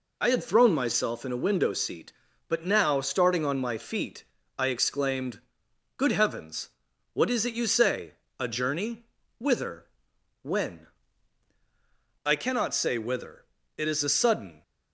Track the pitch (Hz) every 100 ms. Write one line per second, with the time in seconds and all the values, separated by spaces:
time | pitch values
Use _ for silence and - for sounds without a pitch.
0 | _ _ 214 247 - 214 247 151 123 -
1 | 120 117 131 123 175 190 123 98 - 85
2 | - _ _ _ _ 165 170 208 165 139
3 | 135 - 180 180 147 139 123 117 - 220
4 | 117 - - _ _ - 131 123 - 139
5 | 139 135 127 - _ _ _ _ _ -
6 | 269 180 208 110 80 - - _ _ _
7 | _ 131 180 240 226 226 233 - 214 113
8 | 82 _ _ - 123 117 127 151 220 233
9 | _ _ _ _ 269 196 110 82 - _
10 | _ _ _ _ 135 202 143 85 78 _
11 | _ _ _ _ _ _ _ _ _ _
12 | _ _ 147 147 247 254 170 - 156 120
13 | 110 127 85 73 _ _ _ - 156 147
14 | 143 - 240 190 95 78 _ _ _